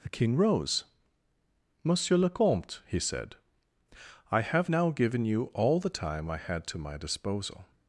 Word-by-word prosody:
The - - -10
king 120 0 +1
rose. 205 +4 +3 1.0
"Monsieur 180 +2 +3
le 180 0 +4
comte," 190 - +1
he - - -2
said, - - -3 1.0
"I 105 +2 +4
have 165 +10 +1
now 170 +1 +3
given 120 -3 +1
you 110 +3 0
all 160 +3 +3
the 195 +1 -2
time 75 - -5
I 80 - -4
had 85 +1 -6
to - - -6
my 75 -2 -9
disposal." 100 +2 -5
120 Hz, 160 wpm, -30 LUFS, -, 1.0 s, le